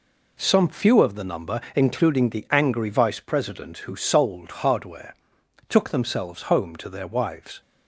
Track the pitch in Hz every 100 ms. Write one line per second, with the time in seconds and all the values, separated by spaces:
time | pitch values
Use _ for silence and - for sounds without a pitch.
0 | _ _ _ _ - 190 180 - 202 240
1 | 131 101 95 82 82 117 - - 135 -
2 | 165 135 120 107 - 143 147 117 110 110
3 | 117 - - 147 107 85 76 80 - 98
4 | - 156 123 90 87 - 139 113 95 82
5 | - _ _ _ _ _ _ 143 - 131
6 | 123 120 90 87 - 160 87 82 101 95
7 | 92 117 107 80 - - _ _